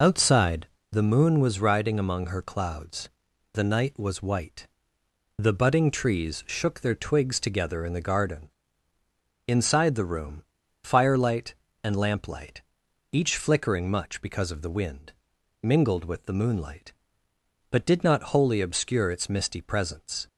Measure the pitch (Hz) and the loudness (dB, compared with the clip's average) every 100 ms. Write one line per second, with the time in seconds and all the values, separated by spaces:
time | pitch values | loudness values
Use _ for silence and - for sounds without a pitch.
0 | 165 180 - 131 90 80 - _ _ 107 | 4 4 4 4 4 0 -8 _ _ 2
1 | 107 117 165 156 127 95 104 104 107 107 | 4 6 6 4 2 2 2 2 2 0
2 | 95 90 85 92 - - 90 78 82 - | 0 -2 -4 -6 -6 -4 -4 -6 -12 -14
3 | - _ _ _ _ - 101 110 135 - | -14 _ _ _ _ -2 0 0 -2 -2
4 | 101 92 95 98 80 - - _ _ _ | -6 -4 -4 -4 -6 -16 -20 _ _ _
5 | _ _ _ - 107 92 127 160 156 - | _ _ _ 0 0 4 4 4 2 2
6 | 131 92 80 - - - 170 - 123 110 | 0 0 -2 -6 -10 -2 -2 -2 -4 -2
7 | - 151 131 - - 95 85 85 85 87 | 0 0 0 -2 -2 -2 -2 -4 -4 -4
8 | 85 95 101 82 78 _ _ _ _ _ | 0 0 0 -6 -14 _ _ _ _ _
9 | _ _ _ _ - 120 - 151 165 117 | _ _ _ _ 0 0 2 2 2 0
10 | 90 82 73 78 _ _ _ _ - 127 | -2 -4 -6 -12 _ _ _ _ 2 4
11 | 135 135 123 117 - - _ _ 110 101 | 4 2 2 -2 -6 -20 _ _ -4 0
12 | 104 104 - 76 76 - _ _ _ _ | 0 -2 -6 -12 -12 -20 _ _ _ _
13 | _ 139 175 - - 151 - 92 90 101 | _ -2 0 -2 0 0 2 -2 0 -2
14 | - - - - 90 80 82 92 90 69 | -4 -10 -8 -4 -4 -4 -6 -4 -4 -8
15 | - _ _ _ _ _ 110 151 131 90 | -18 _ _ _ _ _ 2 4 4 0
16 | 85 82 - 98 117 104 73 78 - _ | -4 -8 -4 -2 0 -2 -4 -12 -20 _
17 | _ _ _ _ _ _ _ 123 - 175 | _ _ _ _ _ _ _ -2 0 2
18 | 175 147 - 147 135 107 90 - - 123 | 2 2 2 2 2 0 -2 -4 -2 0
19 | 95 87 - 98 - 92 - 107 90 - | 0 -2 -4 -4 -4 -8 -4 -4 -4 -8
20 | - - - | -12 -12 -10